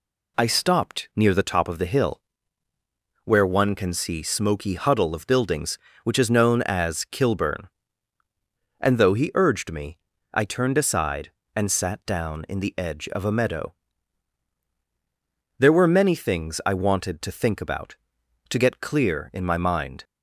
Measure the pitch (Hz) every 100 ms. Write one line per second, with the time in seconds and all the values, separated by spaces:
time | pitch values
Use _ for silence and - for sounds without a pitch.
0 | _ _ _ - 117 - - 180 - -
1 | - - 107 92 - 90 85 85 90 135
2 | 90 - _ _ _ _ _ _ _ _
3 | _ _ - 107 95 95 101 98 92 87
4 | - 82 76 - 104 104 101 87 143 127
5 | 85 82 - 131 104 80 - - _ _
6 | - 123 113 117 117 120 - 95 82 80
7 | - - 127 98 78 - 95 _ _ _
8 | _ _ _ _ _ _ _ _ 135 120
9 | 98 104 160 - 185 104 - 80 71 -
10 | _ _ _ - 107 - 127 135 143 92
11 | 76 71 73 _ _ 107 104 - 92 104
12 | - 90 82 78 - 98 95 - 87 73
13 | - 98 101 110 113 82 80 _ _ _
14 | _ _ _ _ _ _ _ _ _ _
15 | _ _ _ _ _ _ 135 165 175 185
16 | 196 165 - 87 80 - - 95 98 95
17 | 95 80 - - 120 98 80 73 - -
18 | _ _ _ _ _ 123 123 - - 147
19 | 113 73 - - 90 85 90 85 69 67
20 | - _